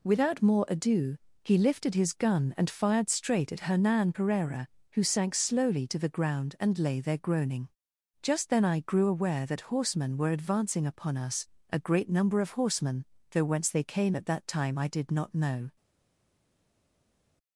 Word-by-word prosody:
Without 265 - +2
more 210 -1 +5
ado 170 -6 0 0.3
he 200 -2 +4
lifted 275 +4 +2
his 190 -2 +2
gun 175 - +1
and 175 -2 +1
fired 215 +1 +1
straight 200 - +1
at - - -8
Hernan 190 +2 +2
Pereira, 170 -9 -1 0.2
who 215 - +2
sank 190 0 +2
slowly 240 - +2
to 175 - -3
the 165 0 -1
ground 145 -3 -2
and 205 -2 +1
lay 145 -5 0
there 155 +3 -2
groaning. 140 -6 -2 0.5
Just 295 +3 0
then 230 -4 +4
I 170 -4 +2
grew 190 +5 +2
aware 175 -7 0
that 150 - -7
horsemen 165 - 0
were 155 +1 +1
advancing 175 +1 -1
upon 145 0 -5
us, 125 -6 -3 0.2
a 160 - -1
great 175 +5 +1
number 195 +3 +3
of 200 - -3
horsemen, 150 - -1 0.2
though 165 -2 +2
whence 155 +2 +1
they 155 -2 0
came 195 +3 0
at - - -7
that 165 -1 -3
time 140 -3 -2
I 140 +1 -1
did 150 -1 -5
not 155 +1 -2
know. 135 -6 -2
170 Hz, 170 wpm, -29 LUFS, 145-205 Hz, 0.5 s, more